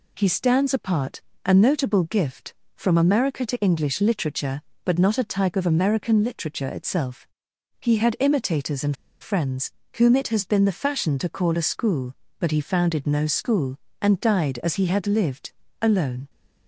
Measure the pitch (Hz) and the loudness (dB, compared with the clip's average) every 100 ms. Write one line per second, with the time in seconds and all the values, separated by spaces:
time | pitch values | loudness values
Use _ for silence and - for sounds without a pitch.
0 | _ - 196 - 247 254 277 - - 165 | _ -2 -2 0 0 2 0 -2 -2 -2
1 | 135 - - - - 190 226 294 233 202 | -2 -8 -20 -8 4 6 6 4 0 0
2 | 165 214 143 - - _ - _ 190 170 | 0 0 -2 -4 -20 _ -20 _ 0 4
3 | 170 208 269 - 247 247 196 160 147 - | 4 4 0 -4 -6 0 0 0 -2 0
4 | 208 226 156 - 135 139 - - - 175 | 0 0 -4 -4 -6 -6 -10 -8 -4 2
5 | 190 220 233 190 190 190 175 160 190 214 | 2 0 -4 -2 -2 0 0 2 2 0
6 | - 214 220 - 151 - 135 92 - 175 | 0 0 0 -4 -10 -6 -6 -6 -4 -4
7 | 131 127 _ _ _ _ _ _ - 220 | -4 -8 _ _ _ _ _ _ 0 2
8 | 233 214 285 285 - 156 - 139 147 139 | 0 0 0 0 -2 -4 -2 -4 -4 -4
9 | _ _ - 190 135 127 - _ _ - | _ _ -4 -2 -2 -4 -8 _ _ 2
10 | 240 262 269 220 - 208 196 - 277 277 | 4 4 0 -4 0 2 2 0 -4 -2
11 | - 139 170 - 175 165 160 - 226 151 | -2 -2 -4 -2 0 0 -2 -2 -2 -2
12 | 127 - - _ 165 151 - 185 175 156 | -4 -10 -20 _ -2 0 0 0 2 0
13 | 143 147 151 - - 208 135 135 - _ | 0 0 0 -4 -2 -2 -2 -6 -16 _
14 | 202 196 226 202 147 131 175 - 185 196 | 0 2 2 2 0 -2 -4 -2 0 0
15 | 202 214 165 131 - _ - _ 226 196 | 0 0 -2 -4 -14 _ -20 _ 0 2
16 | 139 127 139 _ _ _ | 0 -4 -10 _ _ _